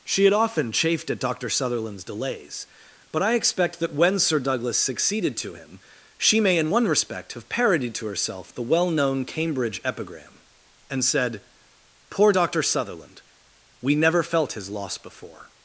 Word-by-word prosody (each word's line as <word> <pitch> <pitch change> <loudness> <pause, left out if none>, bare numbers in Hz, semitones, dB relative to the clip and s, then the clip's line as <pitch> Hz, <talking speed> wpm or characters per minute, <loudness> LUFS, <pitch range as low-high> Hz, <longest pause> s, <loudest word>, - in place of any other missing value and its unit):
She 195 - +2
had 195 - +7
often 220 - 0
chafed 165 +6 0
at - - -3
Doctor 125 0 -4
Sutherland's 110 -7 -2
delays, - - -7 0.5
but 155 - -1
I 220 +4 +2
expect 175 -7 +2
that 165 -2 -3
when 175 +6 +3
Sir 155 -3 +5
Douglas 125 -3 -1
succeeded 200 - +1
to - - -5
him - - -19 0.4
she 220 - +6
may 190 -5 +3
in 155 -1 0
one 235 +7 +2
respect - - 0
have - - -14
parodied 170 - +1
to 110 - -4
herself 95 -2 -3
the 125 - -8
well 170 +9 +1
known 135 -4 0
Cambridge 130 - -3
epigram, - - -8 0.5
and 130 -2 -1
said, 125 -5 +2 0.7
"Poor 210 +1 +5
Doctor 175 -4 +2
Sutherland! - - -2 0.6
we 140 +3 +2
never 160 +2 +3
felt 165 -3 -1
his 100 -3 -9
loss 100 -3 -5
before." - - -17
155 Hz, 165 wpm, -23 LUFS, 125-180 Hz, 0.7 s, had